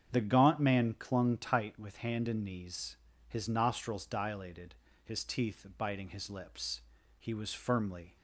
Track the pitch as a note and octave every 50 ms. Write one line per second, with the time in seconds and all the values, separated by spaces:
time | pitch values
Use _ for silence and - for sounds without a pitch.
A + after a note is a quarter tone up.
0 | _ - - B2+ G#2+ G#2 B2+ B2+ C3+ D3+ E3 D3 D3 C3+ B2+ B2 A#2 A#2 A2 -
1 | - - C3 B2 B2 B2 A#2+ A2+ - - - A#2+ G#2+ G#2+ - - G#2+ G2+ - -
2 | - A#2 A#2 A#2 A#2 A#2 A2+ A2 G#2 G2 F#2 F2+ F2+ F2+ F2+ - - - - _
3 | - - _ - - - - A2+ G2 A2+ A2+ A2+ A2+ A#2+ A2+ - - - G#2+ G2
4 | - - - G#2+ G2+ G#2+ G#2+ G2 F#2+ F2+ E2+ F2 F2 F2 - - _ _ _ _
5 | _ - A2+ - - - - - A#2+ A2 G2 - - G2 F#2 - A2+ G#2 G2+ G2
6 | G2 F2+ - G2+ - - G2+ F#2+ F2 - - - - - - - - - - _
7 | _ _ _ _ - A#2 A2+ G#2 A2 - - - - - B2 A#2 G#2+ G2 F2+ F2
8 | E2+ F2 _ _